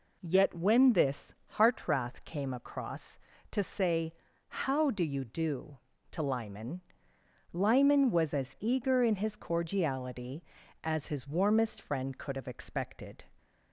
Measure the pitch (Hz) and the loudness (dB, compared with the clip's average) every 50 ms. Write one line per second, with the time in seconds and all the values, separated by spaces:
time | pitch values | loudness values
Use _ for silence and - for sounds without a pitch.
0 | _ _ _ _ - 165 175 190 190 - - 170 165 196 226 247 269 262 220 185 | _ _ _ _ -6 2 4 4 4 4 0 0 2 4 6 6 6 6 8 6
1 | 147 135 143 - - - - _ _ _ - - 214 240 240 - - - 151 131 | 4 4 2 -6 -12 -18 -20 _ _ _ 2 4 4 4 4 0 -2 0 0 0
2 | 120 120 - - - - - 147 139 135 127 123 _ - - 131 117 113 127 147 | 0 -4 -8 -12 -14 -8 -6 -4 -4 -4 -6 -6 _ -8 -8 -6 -6 -6 -6 -8
3 | - - - - - _ - - _ - - 214 190 - - - 196 175 170 165 | -10 -14 -16 -16 -20 _ -20 -20 _ -4 -4 -2 -2 -2 -2 -2 0 2 2 0
4 | 165 160 - _ _ _ _ _ _ _ - - - - 277 302 311 285 214 196 | 0 -4 -8 _ _ _ _ _ _ _ -10 -6 -2 0 2 2 2 2 2 0
5 | 175 151 139 139 135 113 - 165 160 160 143 123 - - 143 - _ _ _ _ | 0 0 0 -2 -4 -4 -2 -2 0 0 0 -2 -6 -12 -18 -20 _ _ _ _
6 | _ _ - - 151 139 131 123 113 104 98 104 110 123 170 180 _ _ - _ | _ _ -6 -4 -2 0 0 -2 -4 -6 -8 -6 -6 -6 -6 -8 _ _ -20 _
7 | _ _ _ _ _ _ _ _ _ - - 175 190 214 240 269 277 285 294 285 | _ _ _ _ _ _ _ _ _ -10 -4 0 2 4 4 4 4 4 4 4
8 | 277 247 175 170 165 143 - 139 131 - - - - 226 254 262 233 262 262 254 | 4 4 4 2 2 2 0 -2 -2 -4 -8 -4 -2 0 0 0 0 0 2 2
9 | 247 226 214 185 202 214 - - - - 170 170 170 160 196 196 175 143 131 131 | 2 2 2 0 -2 -4 -4 -8 -6 -2 -2 -2 0 0 0 0 0 0 0 -2
10 | 127 127 123 127 123 123 135 165 - - - - - - - _ - 160 160 156 | -4 -6 -8 -8 -8 -8 -8 -10 -12 -18 -20 -20 -20 -20 -20 _ -4 -2 -2 -2
11 | - - 156 139 - 139 147 170 190 208 214 220 226 220 - - - - 143 135 | -2 -4 -4 -4 -4 -2 0 0 2 4 4 4 2 0 -2 -12 -6 -4 -4 -2
12 | 131 135 131 - - - 135 135 127 131 123 - - - - 143 127 - - - | -2 -4 -6 -6 -6 -6 -6 -4 -6 -8 -8 -8 -10 -6 -4 -4 -4 -4 -8 -12
13 | 104 98 - - - - - _ _ _ _ _ _ _ | -12 -12 -12 -16 -20 -20 -20 _ _ _ _ _ _ _